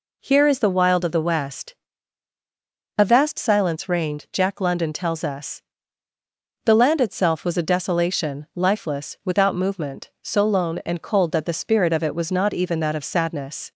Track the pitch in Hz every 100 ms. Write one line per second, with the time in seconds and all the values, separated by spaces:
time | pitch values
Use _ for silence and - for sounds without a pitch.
0 | _ _ - 277 294 277 202 185 180 180
1 | 175 160 160 165 139 - - _ _ _
2 | _ _ _ _ _ _ _ _ _ -
3 | 196 240 294 - - 208 185 165 - 175
4 | 160 147 - - 190 - 185 175 160 151
5 | 175 165 156 139 - - _ _ _ _
6 | _ _ _ _ _ _ - 220 254 311
7 | 233 - 175 160 180 170 165 180 - 175
8 | 175 - 156 139 151 - 185 214 - 143
9 | - - - 185 196 175 185 190 143 135
10 | - _ - 208 214 196 170 170 - 175
11 | - 202 170 160 156 160 - 220 175 160
12 | 160 170 165 185 202 165 175 165 156 151
13 | - 180 165 156 135 - -